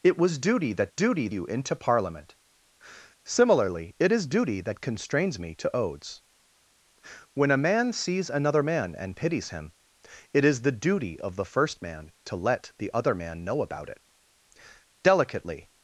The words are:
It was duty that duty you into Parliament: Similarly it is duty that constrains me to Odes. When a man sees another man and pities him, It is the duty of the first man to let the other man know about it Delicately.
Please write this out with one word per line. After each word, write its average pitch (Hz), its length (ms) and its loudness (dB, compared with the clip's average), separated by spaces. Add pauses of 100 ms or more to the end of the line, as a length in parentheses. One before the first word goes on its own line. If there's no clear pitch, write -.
It 180 140 6
was 170 220 2
duty 165 340 2
that 98 240 -2
duty 175 360 2
you 95 160 -4
into 131 300 -4
Parliament: 92 600 0 (880)
Similarly 101 720 2
it 185 120 4
is 220 140 2
duty 135 360 0
that 104 200 -6
constrains 139 560 -2
me 85 180 -10
to - 200 -4
Odes. 87 480 -6 (1120)
When 143 160 4
a 135 60 6
man 220 360 2
sees 180 340 -4
another 147 360 2
man 139 320 -2
and 95 200 -8
pities 160 340 -4
him, 82 220 -10 (640)
It 139 100 6
is 139 180 4
the 139 100 2
duty 123 480 -2
of 92 160 -6
the 95 100 -2
first - 340 -2
man 80 320 -12 (120)
to - 120 -8
let 104 440 -2
the 104 120 -6
other 120 220 0
man 85 300 -6
know 123 180 -4
about 76 260 -8
it - 140 -16 (1000)
Delicately. 120 680 2 (140)